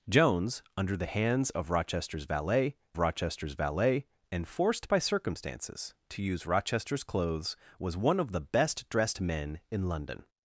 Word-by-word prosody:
Jones, 95 +8 +5
under 95 0 0
the 90 - -2
hands 120 +8 +2
of 85 -3 -4
Rochester's 85 -3 -1
valet 115 - +2 0.2
Rochester's 80 -3 -1
valet, 115 - +2 0.3
and 85 -3 -3
forced 205 - +1
by 200 - +5
circumstances 200 +3 -2 0.2
to - - -7
use 95 -4 -2
Rochester's 130 +4 +1
clothes, 85 -5 -1 0.2
was 90 -2 -4
one 145 - +4
of 165 - 0
the 90 -3 -2
best 70 - +2
dressed 110 -3 +2
men 80 -3 -3
in 100 -4 -1
London. 80 -4 -5
95 Hz, 150 wpm, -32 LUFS, 85-125 Hz, 0.3 s, Jones